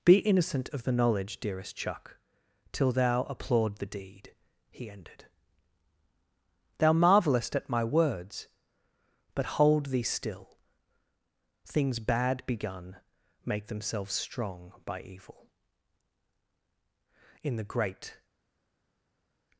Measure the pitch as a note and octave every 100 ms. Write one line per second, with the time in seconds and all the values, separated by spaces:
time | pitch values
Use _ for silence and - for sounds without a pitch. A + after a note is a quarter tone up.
0 | - G3+ G#3+ F#3+ - C3 B2+ C3 C3 B2
1 | A#2+ G#2 G2 - G#2+ F#2+ F#2 - G2 -
2 | - - _ _ _ _ _ - C3 B2
3 | B2 B2 - - - A#2+ A2 G#2 G2+ G2
4 | F#2+ G2+ - _ _ _ _ - A2+ G2+
5 | E2 - - _ _ _ _ _ _ _
6 | _ _ _ _ _ _ _ - D#3 D#3+
7 | F3 G3+ E3 B2 - C#3 - A#2+ A#2 D3+
8 | D#3+ F#2 F#2 - - _ _ _ _ _
9 | _ _ _ - - - D3+ D3+ C#3 C3
10 | A#2 - A2+ F#2 - _ _ _ _ _
11 | _ _ _ _ _ _ - D#3 C#3 A#2
12 | G#2+ A#2+ B2+ C3 - A#2 G2+ F#2+ F2+ F2+
13 | _ _ _ _ - G#2 G#2 G#2+ - G#2+
14 | F#2+ - - - G#2 F2+ F2+ - - F#2
15 | - F#2 - - _ _ _ _ _ _
16 | _ _ _ _ _ _ _ _ _ _
17 | _ _ - _ D3+ A2+ G#2 B2 G#2 -
18 | - - _ _ _ _ _ _ _ _
19 | _ _ _ _ _